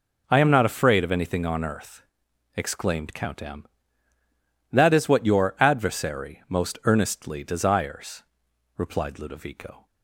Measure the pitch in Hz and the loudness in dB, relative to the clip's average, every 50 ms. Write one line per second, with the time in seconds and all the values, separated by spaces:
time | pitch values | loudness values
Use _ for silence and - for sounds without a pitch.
0 | _ _ _ _ _ _ 127 139 151 151 147 135 120 110 - - - 131 107 95 | _ _ _ _ _ _ 4 4 6 6 6 4 4 2 0 2 4 4 4 4
1 | 85 82 92 90 85 - - 87 85 85 82 80 80 78 76 - - - - - | 2 0 -2 -2 -2 -2 -4 -4 -2 -2 -4 -4 -4 -6 -8 -12 -16 -20 -20 -20
2 | _ _ _ _ _ _ _ _ _ _ _ 90 - - - - - 95 82 80 | _ _ _ _ _ _ _ _ _ _ _ -8 -8 -8 -8 -4 -2 -2 -2 -2
3 | 76 76 - - - 87 71 - 82 73 71 73 - _ _ _ _ _ _ _ | -6 -10 -10 -8 -8 -8 -8 -12 -14 -14 -14 -16 -18 _ _ _ _ _ _ _
4 | _ _ _ _ _ _ _ _ _ _ _ _ _ _ - 120 151 170 160 156 | _ _ _ _ _ _ _ _ _ _ _ _ _ _ 2 4 4 6 4 2
5 | - - 143 - - 107 104 98 95 95 - - 127 143 147 123 107 87 - - | 4 4 2 2 4 2 2 4 2 0 0 2 2 2 2 0 -2 -4 -4 -4
6 | - 80 71 69 69 - - _ _ _ 95 90 87 - - - - 117 110 110 | -8 -8 -8 -8 -10 -12 -14 _ _ _ -2 -2 -2 -2 -6 -2 0 2 2 2
7 | 95 - - _ - 82 76 73 71 - 90 82 - 95 101 95 76 69 - - | 2 -2 -4 _ -10 -10 -10 -10 -6 -6 -6 0 2 2 2 2 -2 -4 -10 -16
8 | - - - - _ _ _ _ _ _ _ _ _ _ _ - 87 - - - | -18 -18 -18 -18 _ _ _ _ _ _ _ _ _ _ _ -8 -8 -4 -4 -6
9 | 76 73 - - 76 - - 73 - 73 - - - - - - _ _ _ _ | -6 -6 -10 -12 -14 -14 -14 -14 -14 -16 -16 -14 -18 -20 -20 -20 _ _ _ _